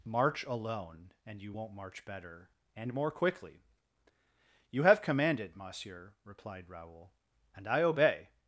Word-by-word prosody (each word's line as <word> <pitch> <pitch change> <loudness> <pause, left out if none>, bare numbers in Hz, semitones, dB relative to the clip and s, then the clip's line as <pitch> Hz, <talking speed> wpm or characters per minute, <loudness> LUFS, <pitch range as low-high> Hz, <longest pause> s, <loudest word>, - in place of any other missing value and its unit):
March 125 +7 0
alone, 105 - -8
and 105 -2 -15
you 105 0 -13
won't 110 0 -11
march 95 -2 -14
better, 90 -3 -15 0.2
and 115 +3 -8
more 145 +4 -2
quickly." 180 +3 -3 1.1
"You 135 +3 -2
have 210 +3 +9
commanded, 140 - 0
monsieur," 95 0 -13
replied 100 -3 -15
Raoul, 85 +1 -18 0.4
"and 95 - -17
I 155 - +2
obey." 155 -2 +3
105 Hz, 135 wpm, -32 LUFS, 95-140 Hz, 1.1 s, have